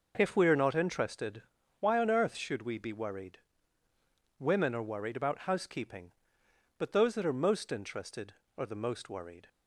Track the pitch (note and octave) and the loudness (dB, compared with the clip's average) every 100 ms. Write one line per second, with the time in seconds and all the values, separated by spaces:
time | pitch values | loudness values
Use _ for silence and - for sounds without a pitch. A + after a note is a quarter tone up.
0 | _ - G3+ G3+ F3 D3 C3+ D#3 F3 - | _ 2 4 6 6 8 6 4 0 0
1 | A2+ - A2+ A2 - _ _ _ G3+ A#3 | -2 -2 -8 -8 -20 _ _ _ 2 4
2 | A3+ A3+ G#3+ - - C3+ A2 A2+ A2+ G#2+ | 4 2 2 -2 -6 -4 -4 -6 -6 -6
3 | G#2+ G2 F#2+ - _ _ _ _ _ _ | -6 -6 -10 -16 _ _ _ _ _ _
4 | _ _ _ _ C#3 G3 D3 A#2 G#2+ G#2 | _ _ _ _ 0 2 2 0 -4 -4
5 | G#2+ B2 C#3 D3 - F#3+ - - A2+ F#2+ | -4 -2 -2 -2 -2 -2 -2 -8 -8 -10
6 | F2 _ _ _ _ _ _ _ D#3 G3 | -16 _ _ _ _ _ _ _ 0 4
7 | A#3 A3 F3 B2+ F3 G#3+ - A2 G2 G#2 | 4 2 -2 2 2 2 -2 -6 -6 -8
8 | - - G#2 - _ - A2 G#2 A#2 A#2+ | -8 -10 -12 -14 _ -8 -6 -4 -4 -4
9 | - G2 E2+ F2 - _ | -8 -10 -10 -14 -20 _